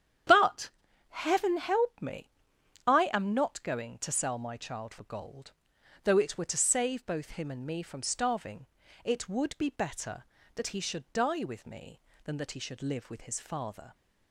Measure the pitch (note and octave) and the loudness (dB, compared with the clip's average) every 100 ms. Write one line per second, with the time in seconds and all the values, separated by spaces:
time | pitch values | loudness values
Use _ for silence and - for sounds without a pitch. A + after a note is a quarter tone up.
0 | _ _ - F#4 - - - _ _ _ | _ _ 8 8 8 0 -12 _ _ _
1 | _ - D#4 F#4 G4+ F4 - G4+ A#4+ - | _ -6 2 4 4 0 2 2 2 -2
2 | - - - _ _ _ _ - - C#4+ | -8 -8 -14 _ _ _ _ -2 4 4
3 | F#4 G#3 G3 A3+ - - - B2 A#2 A#2 | 4 0 0 0 0 -2 -4 -4 -4 -8
4 | - - C#3 A#2+ A#2 A#2 - A#2 A2+ - | -2 0 0 -2 -6 -8 -8 -8 -10 -14
5 | G#2 G#2+ G#2 C3+ - _ _ _ _ - | -10 -10 -10 -16 -20 _ _ _ _ -2
6 | - G3 D3 - E3+ - - B3 B3 B3+ | 6 6 4 -2 -2 2 4 4 4 -2
7 | - D#3+ D3 - D3+ C3 C3 E3 E3+ C#3 | -4 -4 -4 -6 -6 -6 -4 -6 -6 -6
8 | B2 - B3 A#3 - G#2+ C3+ _ - - | -4 0 0 0 -4 -12 -16 _ -20 -8
9 | - - - G#3 D4 - D4 - F3+ - | -2 -2 0 -2 -2 0 -4 0 -4 -4
10 | - - - _ _ - - G3 - E3 | -8 -10 -14 _ _ -8 -6 -4 -4 -6
11 | - A3+ B3+ E4+ F3 A2+ - - - - | -4 0 0 0 -4 -6 -12 -16 -16 -20
12 | _ - - D3 D3+ C3 - B2+ C#3 C3+ | _ -14 -8 -6 -6 -8 -10 -6 -4 -4
13 | - A#2+ - - - D#3 A2+ - - _ | -6 -12 -8 -10 -6 -6 -6 -8 -18 _
14 | _ _ _ | _ _ _